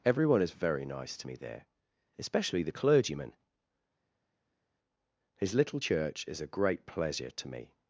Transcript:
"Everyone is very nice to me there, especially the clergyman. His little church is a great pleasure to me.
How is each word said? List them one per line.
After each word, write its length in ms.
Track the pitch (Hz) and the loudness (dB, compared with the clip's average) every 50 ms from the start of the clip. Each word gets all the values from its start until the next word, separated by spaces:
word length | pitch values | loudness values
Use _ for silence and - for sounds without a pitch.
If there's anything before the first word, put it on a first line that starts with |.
| _ | _
"Everyone 380 | 123 123 143 160 151 139 104 | 4 4 4 6 6 6 6
is 100 | 92 82 | 4 2
very 340 | - - 87 85 78 69 69 | 0 0 0 0 2 0 -2
nice 320 | 69 69 67 65 - - | -6 -6 -8 -8 -10 -10
to 100 | - - | -10 -10
me 100 | 64 64 | -10 -10
there, 300 | 64 67 58 57 57 - _ _ _ _ _ _ _ _ _ _ | -10 -10 -10 -10 -12 -14 _ _ _ _ _ _ _ _ _ _
especially 460 | - - - - 233 202 - - 90 82 | -10 -8 -2 -2 0 0 0 -2 0 -2
the 80 | 76 | -2
clergyman. 640 | - - - 139 151 139 120 - 71 71 69 57 - _ _ _ _ _ _ _ _ _ _ _ _ _ _ _ _ _ _ _ _ _ _ _ _ _ _ _ _ _ _ _ _ _ _ _ _ _ _ _ _ | -4 0 4 6 6 6 4 2 -4 -6 -8 -10 -14 _ _ _ _ _ _ _ _ _ _ _ _ _ _ _ _ _ _ _ _ _ _ _ _ _ _ _ _ _ _ _ _ _ _ _ _ _ _ _ _
His 180 | _ 101 95 104 | _ -4 0 2
little 260 | 127 147 - - 143 | 2 2 2 0 -6
church 480 | - - 95 80 78 76 - - - - | 0 0 0 2 0 -2 -4 -6 -10 -10
is 120 | 78 82 | -8 -8
a 60 | 78 | -8
great 400 | 71 - 95 101 95 90 - _ | -8 -2 2 2 2 2 0 _
pleasure 440 | - - 92 82 78 71 - 64 64 | -8 -4 -2 -2 -2 -2 -4 -8 -8
to 180 | - - - 60 | -10 -10 -10 -8
me. 280 | 62 60 57 - _ _ _ | -10 -10 -12 -14 _ _ _